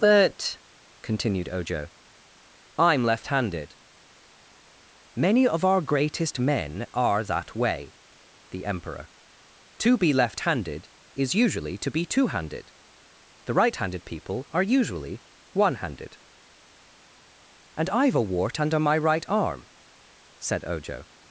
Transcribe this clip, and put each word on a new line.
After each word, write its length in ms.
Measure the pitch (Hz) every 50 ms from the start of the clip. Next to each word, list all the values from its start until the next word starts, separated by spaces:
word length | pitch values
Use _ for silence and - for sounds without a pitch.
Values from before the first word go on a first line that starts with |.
"But," 560 | 214 208 208 208 196 165 - - - - - - - - - - - - - -
continued 460 | - - 110 107 - 113 98 92 90 -
Ojo, 400 | - 92 85 - 87 76 73 76 - - - - - - - - - - - - - - - - - -
"I'm 240 | 165 170 156 131
left 240 | 120 117 113 110 -
handed." 480 | - 143 135 127 101 82 80 73 - - - - - - - - - - - - - - - - - - - - - - - - - - - - - -
"Many 320 | 117 143 185 220 254 262
of 180 | 233 - 165 175
our 160 | 185 190 190
greatest 580 | 156 - 147 143 147 151 - - 165 156 - -
men 480 | 123 139 147 113 78 71 76 92 120 -
are 320 | - 123 123 113 101 104 110
that 300 | 95 87 85 82 - -
way," 400 | 110 120 110 85 71 73 69 - - - - - - - - - - - -
the 160 | - 92 -
Emperor. 420 | 104 98 87 - 85 76 - 76 - - - - - - - - - - - - - - -
"To 180 | - 233 254
be 160 | 214 185 156
left 280 | 135 131 123 113 - -
handed 500 | - 175 156 127 98 80 73 76 - - - - - - -
is 200 | - 139 131 -
usually 440 | 202 247 202 117 101 76 76 87 104
to 120 | - 139
be 140 | - 160 170
two 220 | - - 269 277
handed; 460 | 190 127 95 78 76 69 58 - - - - - - - - - - - - - - - - -
the 80 | - 120
right 200 | 160 220 247 -
handed 300 | - 110 92 90 90 -
people 420 | - 82 78 - - 95 120 139 -
are 120 | - 165
usually 600 | 190 196 247 269 226 135 98 80 71 71 92 117 - - - - - -
one 240 | - 185 208 185 131
handed." 420 | 104 - 82 71 - - - - - - - - - - - - - - - - - - - - - - - - - - - - - - - - - - - -
"And 140 | - 160 175
I've 260 | 185 233 285 269 170
a 60 | 139
wart 400 | 113 95 92 87 90 113 - -
under 180 | 151 151 160 151
my 200 | 151 147 151 160
right 260 | 151 156 156 165 -
arm," 420 | - 196 220 165 92 69 65 - - - - - - - - - - - - - - - -
said 240 | - - 107 85
Ojo. 440 | - - 87 80 73 - 69 62 - - - - - -